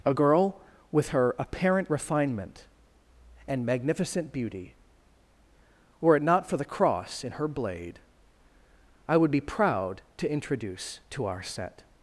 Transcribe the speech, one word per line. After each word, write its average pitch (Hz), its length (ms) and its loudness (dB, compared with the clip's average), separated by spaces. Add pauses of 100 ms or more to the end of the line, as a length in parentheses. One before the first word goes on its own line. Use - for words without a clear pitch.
A 139 80 4
girl 151 500 4 (300)
with 151 180 2
her 123 300 2
apparent 185 520 0
refinement 139 760 -2 (800)
and 131 180 -4
magnificent 147 680 -2
beauty, 101 420 -6 (1300)
were 160 160 8
it 147 60 2
not 175 260 2
for 180 80 -2
the 135 80 -2
cross 127 600 0
in 120 80 -8
her 151 160 -4
blade, 92 520 -6 (1080)
I 156 80 2
would 165 140 4
be 143 100 2
proud 101 640 0 (160)
to 156 120 -2
introduce 117 720 -6 (100)
to 127 140 -6
our 95 180 -6
set. - 420 -10 (180)